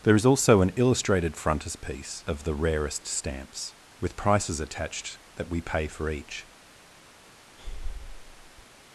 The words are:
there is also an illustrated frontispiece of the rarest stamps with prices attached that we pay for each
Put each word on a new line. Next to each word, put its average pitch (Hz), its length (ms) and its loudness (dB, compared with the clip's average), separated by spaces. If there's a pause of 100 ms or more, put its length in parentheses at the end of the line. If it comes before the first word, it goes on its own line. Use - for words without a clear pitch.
there 107 120 8
is 104 100 4
also 127 360 8
an 92 160 4
illustrated 98 600 2
frontispiece - 880 -4
of 76 180 -6
the 80 120 -2
rarest 76 520 -2
stamps - 680 -8 (240)
with - 180 -4
prices 101 420 2
attached - 600 -8 (180)
that 82 140 -8
we 85 100 -2
pay 80 280 -4
for 78 220 -6
each - 380 -10 (2500)